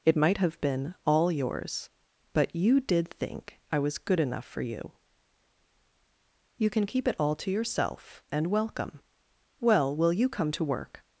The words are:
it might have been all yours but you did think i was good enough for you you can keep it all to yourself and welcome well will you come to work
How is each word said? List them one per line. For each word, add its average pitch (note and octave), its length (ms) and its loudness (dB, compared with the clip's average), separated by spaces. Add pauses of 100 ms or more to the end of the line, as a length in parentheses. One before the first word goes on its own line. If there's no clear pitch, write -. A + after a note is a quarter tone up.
it D#3+ 100 6
might D#3+ 220 2
have F3+ 240 0
been C#3 340 -2 (100)
all D#3 260 4
yours - 580 -4 (440)
but - 220 2
you A3 240 4
did E3+ 300 0
think - 500 -10 (120)
i D3+ 80 0
was C#3+ 180 -2
good F3+ 220 0
enough B2+ 260 -2
for - 160 -8
you A#2 320 -6 (1600)
you G#3+ 120 2
can G#3 160 0
keep B3+ 220 -2
it A#3+ 120 0
all D3+ 160 0
to - 160 -6
yourself - 800 -4
and D3+ 160 0
welcome G#3 540 -4 (580)
well D#3 360 4
will E3 180 4
you A#3 160 0
come D3+ 240 -2
to E3+ 100 -4
work - 400 -4 (160)